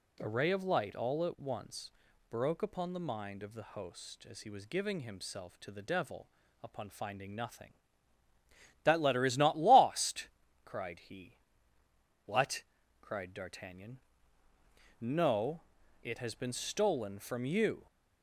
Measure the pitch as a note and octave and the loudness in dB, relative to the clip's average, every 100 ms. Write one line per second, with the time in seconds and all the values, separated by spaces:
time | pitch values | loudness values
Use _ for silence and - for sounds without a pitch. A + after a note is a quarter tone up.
0 | _ _ A2 A2+ D#3+ G3 F#3+ D#3 G#2 - | _ _ -4 0 0 0 2 2 0 -4
1 | A#2 D3+ E3+ - C3+ A2+ - - - _ | -2 0 -2 -4 -6 -8 -8 -14 -16 _
2 | _ _ _ A#2 C3+ E3+ G#3 - F3 F3+ | _ _ _ -2 -2 -2 -4 -4 -6 -4
3 | E3 A2 G2+ G2+ G#2 A2+ G2+ A2 F2+ - | -4 -6 -6 -8 -10 -12 -12 -10 -12 -12
4 | - - - G#2+ A2 G2+ G2+ F3 G3+ F#3+ | -16 -18 -16 -14 -12 -12 -6 -4 -2 -4
5 | A2 F#2+ - G2+ F2+ - - G2+ G2+ F3+ | -6 -10 -10 -10 -12 -14 -14 -12 -4 -2
6 | D3+ F#2 - _ _ _ A2+ - G2+ - | -2 -10 -14 _ _ _ -14 -10 -12 -8
7 | G#2+ G2 G2 G#2 A#2 - G#2 _ _ _ | -8 -8 -10 -6 -8 -10 -20 _ _ _
8 | _ _ _ _ _ - - _ - E3 | _ _ _ _ _ -20 -20 _ 4 6
9 | C#3+ B2 C3 B2 D3 D#3+ F3 B3+ B2 - | 4 4 2 6 4 6 10 12 10 2
10 | - - - _ _ _ - A2+ F#2 E2+ | -4 -4 -12 _ _ _ -10 -8 -6 -10
11 | - G2 F2+ _ _ _ _ _ _ _ | -14 -16 -16 _ _ _ _ _ _ _
12 | _ _ - G#2+ C#3 - - _ _ _ | _ _ 0 2 2 -2 -10 _ _ _
13 | - G#2 F#2 G2+ F#2 - F#2+ F2+ G#2 B2+ | -8 -6 -6 -10 -12 -12 -14 -14 -16 -18
14 | _ _ _ _ _ _ _ _ - _ | _ _ _ _ _ _ _ _ -20 _
15 | A#2 D#3 D#3+ G#2+ A#2+ E3 _ _ - _ | -2 4 4 4 0 -4 _ _ -20 _
16 | A#2+ A#2 A#2+ - B2 A#2+ - - G#3 D3 | -8 -6 -6 -4 -6 -4 -6 2 2 2
17 | G#2 G2 - B2 B2+ F#3+ G#3 - - _ | -4 -10 -6 -4 -2 2 0 -2 -12 _
18 | _ _ | _ _